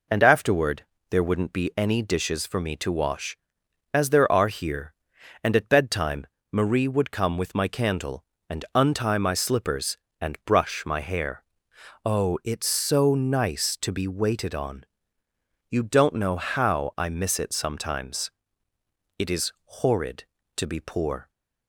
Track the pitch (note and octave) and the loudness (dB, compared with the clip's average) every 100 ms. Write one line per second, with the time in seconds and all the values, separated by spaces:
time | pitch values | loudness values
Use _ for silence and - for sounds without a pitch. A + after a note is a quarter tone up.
0 | _ G#2+ A#2 D3+ - F2 D2+ D2 _ _ | _ 6 8 6 4 2 0 -2 _ _
1 | _ F#2 F2 F2 F2 F#2+ F2 - G#2 A2+ | _ 0 2 0 0 -2 -2 0 0 0
2 | A2 E2+ - E2 - G2 E2 D2+ - E2 | 0 -2 0 -4 -4 -4 -4 -4 -2 0
3 | D2 C#2+ - - _ _ _ _ _ D3 | -2 -2 -10 -12 _ _ _ _ _ -2
4 | C#3+ C#3+ C3+ F#2+ G#2 - E2+ C#2+ D2+ _ | 4 4 6 4 2 0 -6 -6 -10 _
5 | _ _ - - A2+ A2 - C#3+ C3+ - | _ _ -20 -4 2 2 4 2 4 -2
6 | D#2 C#2+ - _ _ G#2 G#2 B2+ C3 C3 | -2 -4 -10 _ _ -2 2 2 2 0
7 | C3 - F#2 F2 F#2 G2+ F#2+ - A2+ F2+ | -2 0 0 0 -2 -2 -2 -2 -2 -2
8 | C#2 C2 _ _ _ E2 - B2+ C#3 - | -6 -10 _ _ _ -10 -2 2 2 2
9 | A#2 G#2 F#2+ F2+ - B2 F2 C#2 - - | -2 0 0 0 0 0 0 -4 -6 -8
10 | _ _ D#2+ - - G2+ - - D2+ D2+ | _ _ -8 -8 4 4 4 -8 -4 -6
11 | D2+ F2+ D2 B1 _ _ _ _ - - | -4 -4 -4 -8 _ _ _ _ -20 -8
12 | A2+ G#2+ F#2+ F2 A2+ A2+ - - - C#3+ | -2 0 0 -2 -4 -4 -2 -2 0 2
13 | C#3+ C#3 C3 C3+ G#2+ C#2+ - - - F#2 | 4 2 0 0 0 -2 -4 -2 -4 -2
14 | F#2+ F#2 G#2+ A#2 F2+ D2+ C#2 C2+ - _ | -4 0 0 0 -4 -6 -8 -10 -20 _
15 | _ _ _ _ _ _ _ A#2+ A2+ C#3 | _ _ _ _ _ _ _ -4 2 4
16 | C#3+ A#2 G2 F2+ - - A#2+ D#2 C#2+ - | 4 2 -2 -2 -4 0 0 0 -2 -4
17 | E2+ E2+ F#2+ - - - D#2 D2 E2 C#2 | -4 -2 -2 -2 -4 -4 -4 -6 -6 -6
18 | C2 - - _ _ _ _ _ _ _ | -6 -8 -10 _ _ _ _ _ _ _
19 | _ _ F#2 E2+ - _ _ - C3+ G#2+ | _ _ -4 -2 -4 _ _ -2 2 2
20 | C#2 - - _ _ - D#2+ D#2+ - F2 | -2 -10 -20 _ _ -8 -6 -6 -6 -4
21 | D2+ C2 - _ _ _ | -4 -4 -10 _ _ _